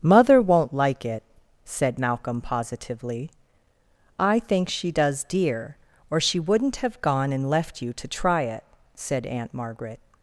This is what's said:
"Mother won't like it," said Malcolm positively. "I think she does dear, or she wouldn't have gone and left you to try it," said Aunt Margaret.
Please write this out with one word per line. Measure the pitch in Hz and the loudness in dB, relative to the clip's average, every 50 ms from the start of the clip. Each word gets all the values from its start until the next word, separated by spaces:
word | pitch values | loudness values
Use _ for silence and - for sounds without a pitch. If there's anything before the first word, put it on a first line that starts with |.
"Mother | - 160 190 226 247 262 269 254 | 6 8 8 8 10 8 6 6
won't | 226 185 175 170 151 123 139 | 8 6 4 4 4 0 0
like | 135 139 139 131 - - | 0 0 0 0 -2 -6
it," | 117 113 110 _ _ _ - _ _ _ _ _ | -6 -6 -6 _ _ _ -20 _ _ _ _ _
said | - - - 143 131 123 131 | -14 -4 -2 -2 -2 0 0
Malcolm | 131 123 120 117 - - 120 120 | -2 -2 -2 -2 -4 -6 -6 -6
positively. | - - 127 120 117 - 120 - - - 120 113 - 120 117 117 135 165 _ _ _ _ _ _ _ _ _ _ _ _ _ _ _ _ _ - | -4 -4 -4 -4 -4 -6 -10 -12 -8 -10 -10 -8 -8 -8 -8 -8 -8 -12 _ _ _ _ _ _ _ _ _ _ _ _ _ _ _ _ _ -2
"I | 190 196 214 233 | 0 2 2 0
think | 226 - 208 185 185 - | 0 0 0 0 0 -2
she | - - - 175 | -4 -4 -4 -2
does | 160 160 147 143 139 139 - | 0 2 2 2 0 -4 -6
dear, | _ - 190 185 151 117 113 113 - - _ - _ _ _ _ _ | _ -2 0 0 0 -2 -4 -8 -12 -18 _ -20 _ _ _ _ _
or | 151 165 | -2 0
she | - - - 180 | 0 0 -2 -2
wouldn't | 160 170 208 220 254 277 - | 0 2 2 2 2 -2 -2
have | - - 240 - - | -2 -4 -4 -4 -2
gone | - 156 139 135 135 139 | -2 0 0 0 0 0
and | 135 131 135 135 | -2 -2 0 0
left | 151 160 165 - - - | 0 0 0 -2 -8 -8
you | 123 120 | -8 -8
to | 117 - - | -8 -10 -10
try | - - - - 180 175 165 | -12 -8 -2 0 0 2 0
it," | 139 117 110 110 _ _ - _ _ _ _ | -2 -4 -6 -10 _ _ -20 _ _ _ _
said | - - - 143 127 113 | -16 -6 -4 -4 -4 -4
Aunt | - 123 120 117 - | -6 -6 -6 -8 -8
Margaret. | - 131 117 117 113 - 120 113 113 - _ _ _ _ | -8 -8 -8 -8 -10 -10 -12 -12 -12 -16 _ _ _ _